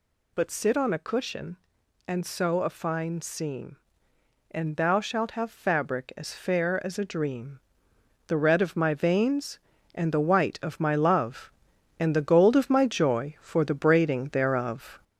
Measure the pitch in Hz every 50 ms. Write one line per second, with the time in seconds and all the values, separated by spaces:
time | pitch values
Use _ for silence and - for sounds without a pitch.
0 | _ _ _ _ _ _ _ - 165 - - - - 208 254 294 269 240 170 156
1 | _ - - 247 254 - - - - 165 180 _ _ _ _ _ _ _ _ _
2 | _ - 180 180 175 - - - 185 175 165 180 - 165 - - - 165 160 165
3 | 160 165 170 170 - - - - 165 151 135 123 127 - 139 _ _ _ _ _
4 | _ _ _ _ _ _ _ _ _ _ - 160 165 156 151 151 165 170 185 208
5 | 202 - - 220 226 220 - 226 226 226 - - - 190 170 151 135 - 135 127
6 | 127 - - - 156 - - - - - 185 175 165 175 185 - - 190 180 -
7 | 202 - - 165 151 143 131 117 113 139 139 - _ _ _ _ _ _ _ _
8 | _ _ _ _ _ - 170 151 151 156 165 180 202 170 - 165 165 160 151 147
9 | - 170 175 196 226 262 277 285 - - - _ _ _ _ _ _ _ - -
10 | 170 160 151 151 151 160 190 190 156 110 - - - 160 - - 160 151 151 151
11 | 151 165 185 165 123 113 - - - - _ _ _ _ _ _ _ _ _ -
12 | 165 160 147 156 143 - 170 170 185 220 240 285 254 - 269 269 269 233 - -
13 | 165 139 120 117 135 147 - _ - - - 170 151 - 151 139 - 156 160 165
14 | 165 147 135 123 131 143 - 135 131 131 135 127 123 120 113 127 - - - -
15 | _ _ _